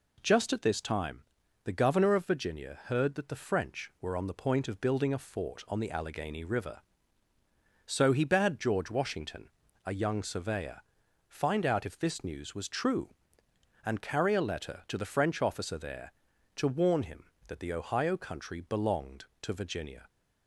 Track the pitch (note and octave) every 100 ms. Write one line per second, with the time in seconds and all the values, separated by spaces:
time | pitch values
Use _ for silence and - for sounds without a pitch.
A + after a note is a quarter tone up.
0 | _ _ - A3 - B3+ A2+ G#2 - G#2+
1 | D#2+ B1 _ _ _ _ - F#2 B2 F3
2 | G3 G3+ F3+ D#3 F2+ D#2 C#2 C#2+ - B2
3 | C#3+ C#3+ C#3 C3+ - F#3 G#2 - - _
4 | F#2 F2+ F#2+ - C3+ C3 C3 G#2 B2+ C3+
5 | C#3 C3+ - G#2+ D2+ B1 - G#2 A2 E2
6 | D#2+ D2+ D#2 D#2 E2+ A#2+ F#2 - _ _
7 | _ _ _ _ _ _ _ _ - -
8 | C3+ C3+ D3+ F#3 G3+ C#3+ B2 G2 F2 G#2
9 | - - D#2 - G#1+ _ _ _ - F#2+
10 | G#2+ G#2+ F#2+ F#2+ G#2 G#2 D2 - _ _
11 | _ _ _ - C#3+ G#3 D#3 G#2 G2+ -
12 | E3 - F#2 C#2+ D2 G2+ - - C4 A#3+
13 | - - _ _ _ _ _ _ A2 A2
14 | - D3 F#3 G#3 B2+ D#2+ - - - G2+
15 | G#2 - D3+ - A2+ - - D#2+ D2+ B1+
16 | B1 _ _ _ _ - C#3+ C3 F3+ E3
17 | G2 - - _ - - F2 E2+ - A#2
18 | D#3+ F#3 - D2+ - F2 F2 G#2+ G#2+ F2
19 | C2+ C2+ - _ - G2 F#2 E2+ D2 B1+
20 | - _ _ _